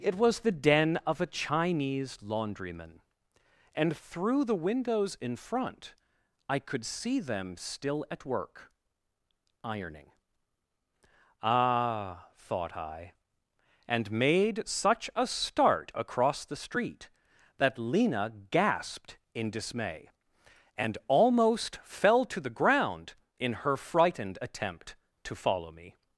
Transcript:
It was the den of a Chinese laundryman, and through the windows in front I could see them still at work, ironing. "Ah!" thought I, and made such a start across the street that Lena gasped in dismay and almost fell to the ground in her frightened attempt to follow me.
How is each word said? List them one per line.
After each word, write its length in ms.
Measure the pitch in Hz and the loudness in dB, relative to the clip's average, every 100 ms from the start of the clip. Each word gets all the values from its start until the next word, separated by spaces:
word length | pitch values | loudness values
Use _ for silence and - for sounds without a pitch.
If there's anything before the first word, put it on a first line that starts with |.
It 140 | 160 | 0
was 240 | 185 233 214 | 4 2 4
the 120 | 233 | -2
den 460 | 160 143 147 160 165 | 2 6 6 6 2
of 160 | - 156 | 0 -2
a 120 | 135 | -2
Chinese 880 | - - 151 175 165 135 135 131 - | -4 0 0 2 0 0 -2 -6 -10
laundryman, 760 | 104 107 107 98 92 85 82 82 _ _ _ _ _ _ _ | -4 -2 -2 -4 -8 -8 -12 -18 _ _ _ _ _ _ _
and 200 | - 160 | -2 0
through 500 | 147 - 170 202 277 | -2 -10 -4 0 0
the 100 | 240 | 0
windows 600 | 202 165 254 247 220 202 - | 0 0 -2 0 -2 -2 -4
in 140 | 120 | -6
front 580 | 120 - - 220 - - _ _ _ _ _ - | -6 -4 -4 -4 -8 -20 _ _ _ _ _ -4
I 80 | 139 | -4
could 260 | - 131 | -2 -6
see 360 | 113 - 233 269 | -6 -8 -2 -2
them 360 | 147 101 92 | -2 -4 -4
still 480 | 87 - - 139 147 - | -8 -12 -6 -4 -4 -6
at 160 | 165 | -10
work, 460 | 143 113 82 - - _ _ _ _ _ _ _ _ _ | -4 -4 -4 -14 -20 _ _ _ _ _ _ _ _ _
ironing. 460 | 120 107 87 76 69 _ _ _ _ _ _ _ _ _ _ _ _ _ | -8 -6 -8 -12 -20 _ _ _ _ _ _ _ _ _ _ _ _ _
"Ah!" 840 | 110 123 123 120 120 110 98 87 - | 2 4 6 4 2 -2 -6 -10 -18
thought 420 | _ - 98 85 | _ -4 -2 -2
I, 380 | 92 78 80 87 _ _ _ _ _ _ _ - | -6 -8 -10 -14 _ _ _ _ _ _ _ -4
and 240 | 117 101 | -2 -2
made 560 | 110 131 175 208 214 - | 2 4 4 2 -2 -6
such 440 | - 247 233 - | 0 2 2 -2
a 120 | - 254 | -4 -2
start 640 | - - - 262 87 71 | -2 -4 4 4 4 -2
across 520 | - 117 - 131 - | -8 -4 2 2 2
the 160 | - 147 | -10 -12
street 500 | - 240 202 - - _ _ _ _ _ | -6 -4 -4 -8 -20 _ _ _ _ _
that 200 | 135 131 | 0 2
Lena 560 | 113 170 240 113 107 107 98 | 0 2 2 2 -2 -6 0
gasped 720 | 160 196 101 - - - - _ | 2 2 0 -6 -14 -16 -20 _
in 160 | 117 110 | -4 -4
dismay 580 | 107 - 120 104 78 - _ _ _ - - _ | -4 -6 -6 -6 -8 -16 _ _ _ -20 -20 _
and 220 | - 113 104 - | -4 -4 -4 2
almost 680 | 139 233 240 226 233 - - | 6 6 6 4 2 -4 -10
fell 420 | - - 196 240 | -16 2 6 6
to 140 | 262 196 | 4 -4
the 180 | 127 113 | -6 2
ground 560 | 180 277 147 85 82 - _ _ | 4 4 2 -4 -12 -20 _ _
in 160 | 123 110 | -4 -2
her 160 | 147 135 | -2 -2
frightened 640 | - 170 175 - 98 92 | 0 4 4 2 -8 -6
attempt 560 | 123 - 101 85 - - _ _ | -10 -6 -6 -6 -18 -20 _ _
to 100 | - | -12
follow 380 | 113 - 92 82 | -2 0 0 -4
me. 240 | 82 87 _ _ | -16 -20 _ _